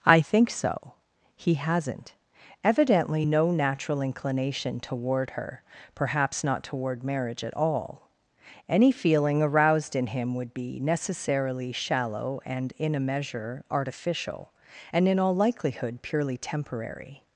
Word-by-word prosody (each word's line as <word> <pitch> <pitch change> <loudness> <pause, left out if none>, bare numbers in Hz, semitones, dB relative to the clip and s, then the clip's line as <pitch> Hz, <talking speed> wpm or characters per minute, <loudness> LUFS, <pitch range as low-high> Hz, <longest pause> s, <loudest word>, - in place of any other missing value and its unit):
"I 165 0 +10
think 215 +10 +5
so. - - -4 0.4
He 170 -3 +1
hasn't 160 +3 -3 0.5
evidently 175 - +4
no 155 +2 +4
natural 140 -2 0
inclination 130 -1 -3
toward 130 +1 -3
her - - -9 0.3
perhaps 140 -1 0
not 135 -3 0
toward 130 -3 -5
marriage 130 -4 -3
at 115 - -7
all. 150 -5 -2 0.6
Any 235 +11 +7
feeling 150 - +3
aroused 155 0 +4
in 125 -2 0
him 125 -1 -3
would 125 -1 -6
be 125 -1 -7
necessarily 135 -5 -1
shallow 125 +2 -2
and, 130 0 -5
in 155 -1 -1
a - - -1
measure, 130 -3 -4
artificial, 140 +5 -4 0.4
and 170 +2 +4
in 190 0 +4
all 190 0 +3
likelihood 155 - -1
purely 145 -4 -2
temporary. 130 0 -7
140 Hz, 130 wpm, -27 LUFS, 130-155 Hz, 0.6 s, I